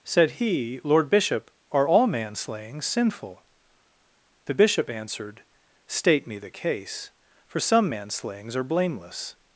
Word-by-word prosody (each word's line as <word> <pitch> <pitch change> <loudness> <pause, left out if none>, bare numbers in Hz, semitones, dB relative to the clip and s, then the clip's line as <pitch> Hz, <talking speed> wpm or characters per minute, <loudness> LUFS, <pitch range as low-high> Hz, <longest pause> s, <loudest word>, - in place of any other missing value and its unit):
Said 170 -3 +4
he: 130 - -2
"Lord 150 0 +3
Bishop, 205 -1 +2 0.2
are 140 -1 +3
all 200 - +6
manslayings 110 - -5
sinful?" 235 -3 -1 1.0
The - - -4
bishop 210 - +5
answered: 110 -1 -8 0.5
"State 150 -5 +3
me 105 -3 -10
the 100 - -14
case, - - -5 0.4
for - - -4
some 225 -6 +4
manslayings 105 -1 -7
are 130 - -1
blameless." 160 - -3
140 Hz, 125 wpm, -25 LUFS, 110-180 Hz, 1.0 s, all